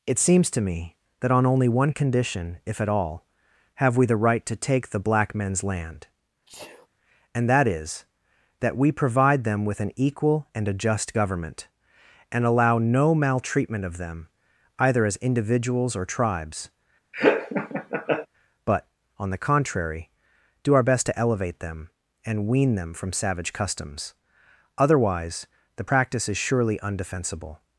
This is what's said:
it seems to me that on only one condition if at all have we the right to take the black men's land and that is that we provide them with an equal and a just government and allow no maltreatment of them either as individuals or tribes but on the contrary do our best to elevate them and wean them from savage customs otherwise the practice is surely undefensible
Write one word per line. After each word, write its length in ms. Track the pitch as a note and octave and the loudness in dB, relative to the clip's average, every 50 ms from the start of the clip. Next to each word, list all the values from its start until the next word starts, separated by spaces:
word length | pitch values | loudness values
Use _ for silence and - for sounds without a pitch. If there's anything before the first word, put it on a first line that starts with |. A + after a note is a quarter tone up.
| _ | _
it 100 | - B2+ | -2 0
seems 320 | - - - F3+ F3+ E3+ - | 2 4 6 6 6 6 4
to 100 | - B2+ | 0 -2
me 360 | G#2 F#2+ E2+ E2+ E2+ E2 _ _ _ _ _ _ | -2 0 -2 -4 -6 -10 _ _ _ _ _ _
that 120 | B2 B2 | 0 2
on 140 | B2+ B2+ B2+ | 4 4 4
only 240 | B2+ C3 C3 B2+ B2 | 4 4 4 4 4
one 240 | A2+ B2 C3+ D#3 C#3+ | 4 2 2 0 0
condition 640 | - C#3+ C3+ B2 B2 A#2+ - - G2 E2+ E2+ F2 - _ | 0 0 2 2 2 0 0 -4 -6 -6 -8 -10 -10 _
if 160 | G#2+ G#2+ - | -8 -4 -2
at 80 | A2 G2+ | -2 0
all 380 | G#2 G#2 F2+ D#2 D#2 E2 _ _ _ _ _ _ _ _ _ _ _ | 0 0 0 -2 -6 -10 _ _ _ _ _ _ _ _ _ _ _
have 220 | - C#3 C3 A#2+ | 0 0 2 4
we 100 | B2+ B2+ | 4 4
the 100 | A2+ A#2 | 4 4
right 260 | G#2 A2 A#2 A#2 A2+ _ | 2 4 2 2 0 _
to 80 | - A#2 | -6 -8
take 340 | - - - C3+ B2+ - - | -6 -2 0 0 0 0 -2
the 100 | - G#2 | -6 -2
black 360 | F#2 G#2+ A2 G#2+ G#2 - - | 0 2 2 2 2 0 -2
men's 280 | G#2 G2+ F#2+ F#2+ F#2 - | -4 -2 -2 -2 -2 -2
land 440 | G2 F#2+ F2 E2 E2 D#2+ D#2 - _ _ _ _ _ _ _ _ _ - - - - - - - _ _ _ _ _ _ _ _ _ _ | -4 -4 -4 -6 -10 -12 -16 -20 _ _ _ _ _ _ _ _ _ -20 -18 -18 -20 -20 -20 -20 _ _ _ _ _ _ _ _ _ _
and 120 | A#2+ A#2+ | -2 2
that 200 | A#2 B2+ C#3 C#3+ | 4 4 4 4
is 380 | A2+ F2 D#2 D#2 D2+ - - - _ _ _ _ _ _ _ _ _ _ _ | 2 0 -2 -6 -10 -12 -14 -16 _ _ _ _ _ _ _ _ _ _ _
that 140 | - A#2 - | -2 -2 0
we 160 | A2+ C#3 D3+ | 2 2 2
provide 520 | C#3+ - D3 B2+ A2+ C3 C3 C#3 C#3+ C#3 A2+ | 2 2 -2 2 4 4 4 4 4 2 2
them 220 | A2+ G#2 G#2 G#2 | 0 0 0 0
with 160 | G#2 G2+ - | -2 -2 -2
an 100 | G#2+ G2+ - | -4 -6 -2
equal 520 | - C3 C#3+ C#3 - D3 D3+ D3+ D#3 C#3+ _ _ | 0 -2 -2 0 0 0 2 2 0 -2 _ _
and 140 | A#2 G#2+ G#2 | -2 -2 -2
a 60 | G2 | -2
just 380 | G2 - A2 A2 G2+ - - | 0 0 0 0 0 -2 -2
government 580 | - A2+ G#2+ F#2+ F#2+ F2 E2+ D#2 - - - _ _ _ _ _ _ _ _ - - _ _ _ | 0 0 0 0 -2 -4 -4 -8 -10 -14 -18 _ _ _ _ _ _ _ _ -20 -20 _ _ _
and 140 | - A#2+ A#2+ | -2 0 2
allow 340 | A#2 A#2 A#2+ A#2+ A#2 A#2 A2+ | 4 4 4 4 4 4 4
no 360 | A2+ A2+ A#2+ C3 C#3+ D#3+ E3 | 2 2 4 4 4 4 4
maltreatment 720 | D#3 C#3+ C3+ C3 B2+ - - - D3+ B2+ - A2 G#2 F#2+ | 2 2 2 0 0 -2 -2 -2 -2 -2 -2 -4 -6 -6
of 100 | F2+ E2+ | -6 -6
them 320 | F2 F2+ E2 E2 E2 D#2+ _ _ _ _ _ _ _ _ _ _ - | -8 -8 -8 -8 -12 -14 _ _ _ _ _ _ _ _ _ _ 0
either 280 | B2+ C3 B2 A#2+ A2 | 0 2 2 2 2
as 100 | G#2 F#2+ | 0 0
individuals 800 | - - B2+ B2+ A#2 G#2+ G#2 A#2+ B2 A#2 B2 B2 B2 B2 B2 G#2+ | -2 -2 0 0 0 0 0 0 0 0 -2 -2 -2 -2 -2 -4
or 80 | G2 F#2 | -6 -6
tribes 640 | - - - B2 A2 F#2+ E2 D#2 D#2 - - - - _ _ _ _ _ _ _ _ - - - - - - - - - - - - - D#3 - _ - D#3 - - D3 D3+ - _ _ _ _ _ _ _ _ | -6 -2 -2 0 0 0 -4 -6 -10 -12 -14 -16 -16 _ _ _ _ _ _ _ _ -8 2 2 4 4 2 -4 -6 -6 -6 -6 -6 -10 -12 -10 _ -8 -8 -2 -2 -2 -2 -4 _ _ _ _ _ _ _ _
but 200 | - G#2 F#2 _ _ _ _ _ _ _ | -2 -2 -2 _ _ _ _ _ _ _
on 120 | - G#2+ F#2+ | -8 -6 -6
the 80 | F#2+ | -6
contrary 720 | F#2 - - C#3+ C#3+ C3+ - - G2 E2 E2 D#2 D#2+ D#2+ _ _ _ _ _ _ _ _ _ _ _ _ | -4 0 2 2 2 2 0 -4 -4 -4 -4 -6 -8 -12 _ _ _ _ _ _ _ _ _ _ _ _
do 100 | C#3+ C#3+ | 4 4
our 100 | C3+ B2 | 4 6
best 220 | B2+ C3 B2 - | 4 2 2 0
to 120 | - - | -4 -2
elevate 440 | G#2 A#2 A#2 A#2 G2 G2 F2 D#2+ _ | 0 0 0 0 0 -2 -6 -6 _
them 280 | - E2 D#2+ D#2 D#2+ - _ _ _ _ _ _ _ | -10 -10 -10 -10 -14 -16 _ _ _ _ _ _ _
and 220 | A2+ A2 G#2+ G#2 | -6 -4 -4 -2
wean 280 | G#2 B2 C3+ C#3 C3+ A2+ | 0 2 2 4 2 2
them 180 | G2 E2+ E2 E2+ | 0 -2 -6 -10
from 200 | - - F#2+ F#2 | -8 -8 -6 -6
savage 400 | - - G2 F#2 F2 E2+ - - | -2 -2 -2 -2 -2 -6 -8 -6
customs 600 | - G#2 F2+ - - E2+ D2+ C#2+ D2 - - _ _ _ _ _ _ _ _ _ _ _ _ _ | -4 -4 -4 -4 -8 -10 -12 -12 -12 -14 -14 _ _ _ _ _ _ _ _ _ _ _ _ _
otherwise 680 | - C#3 C#3+ D#3+ C#3 A#2 G2 F2+ E2+ E2+ E2+ E2+ - - _ _ _ _ _ _ | 0 4 4 6 4 4 2 0 -2 -4 -8 -10 -12 -14 _ _ _ _ _ _
the 80 | - G2 | -10 -4
practice 460 | - C#3 C3 B2+ - - A#2 - - | 0 2 2 2 0 -2 -4 -2 -4
is 80 | G2+ | -4
surely 420 | - - - C3+ B2+ A#2+ A2 G#2+ - | -4 -2 0 2 2 2 0 0 -2
undefensible 800 | - G2+ G2+ F#2 F2+ - - F2+ F2 - - E2 D#2+ D#2 D#2 - _ _ _ | -4 -6 -6 -6 -6 -8 -8 -8 -8 -8 -8 -10 -10 -14 -16 -18 _ _ _